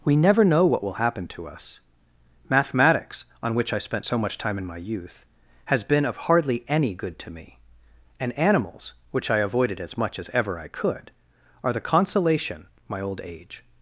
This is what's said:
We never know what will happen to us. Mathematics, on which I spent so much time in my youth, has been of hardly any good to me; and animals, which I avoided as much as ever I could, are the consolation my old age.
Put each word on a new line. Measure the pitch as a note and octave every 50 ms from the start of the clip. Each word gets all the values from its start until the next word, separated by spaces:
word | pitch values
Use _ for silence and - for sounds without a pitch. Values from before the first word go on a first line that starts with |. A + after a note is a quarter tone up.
| -
We | D3+ D3
never | D3+ D#3 F#3+ G#3 A3+ G#3+
know | F#3 D#3 D#3+ F#3
what | E3+ B2 - -
will | G2 F2+
happen | - A2+ A#2+ - G#2 F2+ D#2+
to | - - E2
us. | D2 D2+ - - - - - _ _ _ _ _ _ _ _ _ _ _ _ _ -
Mathematics, | C3 C3+ C#3 - - B2+ C3+ D#3 D#3 G#2 - _ - - - _ _ _ -
on | A#2 A2+
which | A#2 A#2 -
I | A#2
spent | G#2 - - - G#2 -
so | - B2
much | A#2 G#2+ G2 -
time | - - A2 G2+
in | G2 F#2+
my | F2 E2
youth, | F2 F2 G#2 A2+ G2 F2 E2+ - - _ _ _ _ _ _ _ _ _
has | - C#3 A#2+ -
been | - D3 D3 C#3+
of | B2 G#2+
hardly | - - - E3 E3+ D3+ C#3 A#2+ A#2 -
any | - D3 D#3+ D3+ A2+ F2+
good | F#2 - F#2 E2+ -
to | - F2
me; | E2 D#2+ E2 - - _ _ - - - - - - - _ _ _ _
and | B2+ B2 -
animals, | C#3 D#3+ G3 G#3+ D#3 G2+ E2+ - - - - - _ _ _
which | - C3 - -
I | A2+ G#2+
avoided | G#2 G2 A2+ B2 B2+ A2+ G2 F2+
as | F2+ E2+ -
much | - A2+ G2+ - -
as | F2+ -
ever | - B2 G#2+ G2+ F2+ E2+
I | D#2
could, | D#2+ - - - F#3 G#2+ - - - _ _ _ _ _ _ _ _ _ _ -
are | B2+ A#2
the | A2
consolation | - - - E3+ G3 - - G#3 F3 E3 D#3+ D3+ - - E2+ D#2 E2+ _ _ _ _
my | - G#2+ F#2+
old | G2 G2 G2 F#2+
age. | F#2 F2 E2+ D#2+ D#2+ - - - _ _ _ _